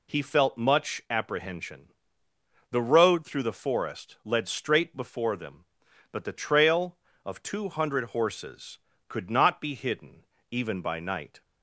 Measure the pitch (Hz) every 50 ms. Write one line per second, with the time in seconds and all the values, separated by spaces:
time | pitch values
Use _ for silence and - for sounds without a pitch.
0 | _ _ - 147 135 - - 151 135 135 - 117 113 127 139 151 - - - -
1 | _ _ 117 113 107 - 107 87 82 95 90 85 - - 78 69 69 65 _ _
2 | _ _ _ _ _ _ _ _ _ _ _ _ _ _ - 123 117 117 147 165
3 | 175 185 180 165 156 - - 139 123 113 101 - - 143 127 107 87 78 78 -
4 | - - - _ _ 107 117 117 104 - - - - - 151 160 170 165 _ 131
5 | 123 - - 123 117 113 104 87 82 73 71 71 _ _ _ _ _ _ _ _
6 | _ _ - 104 - 104 95 - - - 147 147 151 160 165 175 180 180 _ _
7 | _ _ _ _ _ 98 95 - _ - - 208 208 190 - 151 156 151 139 135
8 | 117 - - 120 113 104 - - - 69 60 - - - - _ _ _ _ _
9 | _ _ - 117 92 90 113 123 151 175 - _ - 151 139 - - 127 107 -
10 | - 67 - - _ _ _ _ _ _ 120 123 123 110 101 92 82 85 82 82
11 | 82 92 95 82 73 - _ - _ _ _ _